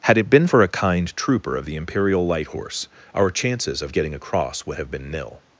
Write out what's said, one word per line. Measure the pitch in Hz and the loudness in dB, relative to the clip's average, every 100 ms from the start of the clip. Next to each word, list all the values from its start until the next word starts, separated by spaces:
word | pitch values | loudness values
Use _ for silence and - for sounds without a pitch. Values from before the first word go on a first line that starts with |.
Had | - 113 | 4 4
it | 107 | 6
been | 139 | 6
for | 170 131 | 6 6
a | 95 | 4
kind | - 98 87 85 - | 2 2 2 0 -4
trooper | - 123 - 67 | -2 0 -2 -6
of | 73 | -4
the | 78 | -8
Imperial | 80 101 98 95 | -4 0 2 2
Light | 87 82 76 | 0 -2 -4
Horse, | - 53 - - - - - | -10 -10 -10 -12 -16 -8 0
our | 95 | 0
chances | - 123 123 - 67 | 2 -4 -4 -6 -6
of | 71 | -2
getting | 87 78 | -2 -2
across | 71 - 90 67 - - | -6 -4 -2 -2 -6 -10
would | - | -8
have | 67 | -8
been | 69 69 | -8 -8
nil. | 78 58 60 _ | -8 -10 -14 _